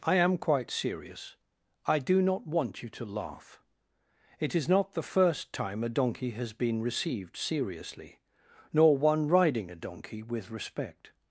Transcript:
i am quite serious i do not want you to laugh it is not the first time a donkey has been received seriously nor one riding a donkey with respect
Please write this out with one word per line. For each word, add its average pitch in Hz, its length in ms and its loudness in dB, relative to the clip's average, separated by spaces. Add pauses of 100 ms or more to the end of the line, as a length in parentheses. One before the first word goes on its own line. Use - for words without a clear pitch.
i 175 120 2
am 180 240 4
quite 135 320 0
serious 87 640 -6 (500)
i 151 140 2
do 185 240 2
not 185 240 0
want 147 340 -2
you 120 80 -10
to - 160 -8
laugh 98 560 -8 (760)
it 156 160 -2
is 151 120 0
not 190 260 4
the 160 100 -4
first - 500 2
time 107 300 -4
a 117 60 -2
donkey 123 420 0
has 113 220 -6
been 113 280 0
received 113 560 -4
seriously 90 800 -6 (540)
nor 151 240 8
one 151 300 2
riding 147 420 4
a 87 60 -10
donkey 95 480 -10
with 110 260 -6
respect - 600 -8 (200)